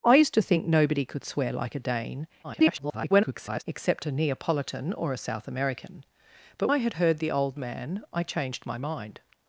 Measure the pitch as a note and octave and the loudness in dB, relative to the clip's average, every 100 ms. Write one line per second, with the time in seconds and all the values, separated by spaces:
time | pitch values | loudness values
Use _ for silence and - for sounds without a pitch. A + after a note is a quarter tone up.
0 | A#3 C#4 D4+ - - E3 - D#3+ D3+ C#3+ | 8 8 8 4 4 2 4 4 4 2
1 | C3+ C#3 - - B2 B2 B2+ C#3 A#2+ A#2+ | -2 -6 -6 -2 -2 -2 -6 -6 -4 -4
2 | A#2+ C3 D#3 _ D3+ A2+ D#4+ - C#3+ A2+ | -4 -8 -10 _ -14 2 2 2 -6 -6
3 | - G3 G3+ - - A2 - - - - | 4 4 4 -4 -6 -6 -6 -4 -2 -2
4 | D#3 C3+ D#3 C3 - D3+ C3+ B2 C#3+ - | -2 0 0 0 0 -2 -2 -6 -6 -4
5 | D#3+ B2+ - A2 - B2+ C#3 C3 - - | -2 -2 -4 -6 -6 -4 -4 -4 -12 -18
6 | - _ _ - - - G3 C#4+ A#3 D#3+ | -20 _ _ -20 -20 -4 0 2 0 2
7 | E3+ D#3 D#3 C#3 C#3 C3+ B2 B2+ B2+ G3 | 2 2 0 0 -2 -2 -6 -6 -6 -6
8 | B3+ E3+ E3+ E3 C3+ B2+ - A#2+ D3 D3+ | -4 -4 -4 -4 -4 -6 -8 -6 -4 -6
9 | G#2+ G#2 _ _ | -8 -14 _ _